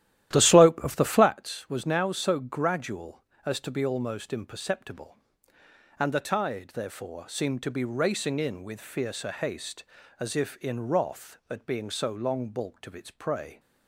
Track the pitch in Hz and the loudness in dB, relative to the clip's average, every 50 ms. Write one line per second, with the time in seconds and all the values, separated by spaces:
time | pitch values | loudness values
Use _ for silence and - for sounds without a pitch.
0 | _ _ _ _ _ _ - 147 - - - 170 165 165 - - - 151 - - | _ _ _ _ _ _ 4 6 8 10 12 12 12 12 8 2 -8 -6 0 0
1 | 147 - - - 220 185 - - - - - - - _ 143 127 - 160 156 170 | 0 4 8 8 8 8 6 -2 -14 -14 -14 -14 -10 _ -6 -4 -2 0 0 2
2 | 185 190 180 - - 196 175 143 131 123 - 147 147 170 180 165 127 - 104 85 | 0 0 -2 -2 0 0 0 0 -2 -6 -4 0 2 2 0 0 -4 -8 -8 -8
3 | 82 82 - _ _ _ _ _ _ 143 143 - - 143 127 139 135 135 127 127 | -10 -14 -16 _ _ _ _ _ _ -4 -4 -4 -6 -6 -4 -2 -2 0 0 -2
4 | 123 117 110 107 - - 139 117 98 - - - - - 190 - - - 98 - | -2 -4 -6 -8 -8 -8 -8 -8 -8 -10 -12 -10 -4 -4 -4 -4 -6 -16 -16 -16
5 | - - - _ _ _ _ _ _ _ _ _ - - - - _ _ _ _ | -16 -20 -20 _ _ _ _ _ _ _ _ _ -20 -20 -20 -20 _ _ _ _
6 | 143 147 135 143 - - 190 214 202 160 113 95 92 85 - 117 104 98 - - | -2 0 0 -2 -2 -2 -4 -2 -2 -4 -6 -8 -12 -10 -10 -8 -8 -8 -10 -12
7 | 104 85 82 85 85 - - - 151 143 131 123 - 147 127 135 127 117 117 127 | -12 -12 -12 -14 -14 -12 -6 -2 -2 -2 -2 -2 -4 -4 -4 -4 -4 -4 -2 0
8 | 156 196 208 - - 151 139 143 156 139 98 90 92 104 110 107 - - - 143 | 0 0 0 -2 -4 -4 -2 -2 -4 -4 -6 -8 -10 -12 -12 -12 -14 -8 -6 -4
9 | 127 113 101 - - 107 - - 160 139 90 - - - - - - _ - - | -4 -4 -6 -8 -8 -8 -6 -4 -6 -6 -6 -8 -12 -14 -14 -16 -20 _ -20 -20
10 | - - - _ 123 117 - 147 139 - - - - 135 120 120 117 117 160 185 | -20 -20 -10 _ -8 -4 -2 -2 -2 -2 -6 -8 -6 -6 -6 -4 -4 0 0 0
11 | 143 69 - - - - - _ _ _ 123 - _ - 131 113 107 104 - - | 0 0 -6 -14 -18 -20 -20 _ _ _ -12 -10 _ -6 -4 -4 -4 -6 -6 -4
12 | 143 120 104 104 117 127 131 131 123 110 107 123 110 92 - _ - 104 92 90 | -4 -4 -4 -2 -2 -2 -2 -2 -4 -6 -6 -6 -6 -8 -10 _ -18 -16 -16 -16
13 | - - _ _ - 160 147 110 73 73 - - _ _ _ _ _ | -18 -18 _ _ -6 -4 -4 -4 -6 -12 -16 -20 _ _ _ _ _